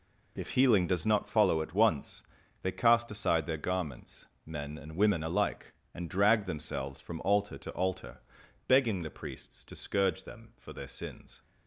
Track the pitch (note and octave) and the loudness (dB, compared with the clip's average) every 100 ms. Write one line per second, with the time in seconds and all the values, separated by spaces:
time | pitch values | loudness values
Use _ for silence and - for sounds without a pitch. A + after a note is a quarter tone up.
0 | _ _ _ - F2+ B2+ C3 G2+ F2 F2+ | _ _ _ -10 -2 4 6 6 4 2
1 | G#2 G#2+ - A2+ G2 D#2+ D#2+ F#2 A2 D2 | 2 0 2 4 4 4 0 4 4 2
2 | - - _ - _ _ F#2+ - A#2 A#2 | -8 -12 _ -20 _ _ -6 2 4 4
3 | - - F#2 E2 D#2+ D#2+ F2+ F#2 D#2 A#1+ | 2 -2 2 2 0 -4 0 0 -2 -8
4 | - - - _ - D#2 D2 D2 D2 D#2+ | -14 -16 -18 _ -8 -6 -6 -8 -8 2
5 | G#2 E2+ D#2+ F#2 F2+ - - _ _ - | 2 4 0 0 0 -4 -18 _ _ -8
6 | F2 F#2 G2+ A2+ F#2+ D#2 - C#2+ C2+ C#2 | -4 2 4 4 0 -4 -4 -4 -4 -8
7 | - E2 - G2+ - C#2+ - - F#2 F2+ | -8 -4 2 2 0 -8 -8 -2 -2 -2
8 | B1 - _ - - _ - C3 A#2+ F#2+ | -10 -14 _ -20 -20 _ 2 2 2 -2
9 | D#2+ - D2 C2+ - - - F2 - G2 | -4 -6 -8 -8 -10 -14 -10 -8 -2 2
10 | G2 E2 - A1+ A1+ _ - D2+ C2+ - | 2 0 -12 -14 -18 _ -12 -10 -8 -6
11 | E2 A1+ - - _ _ | -6 -8 -16 -18 _ _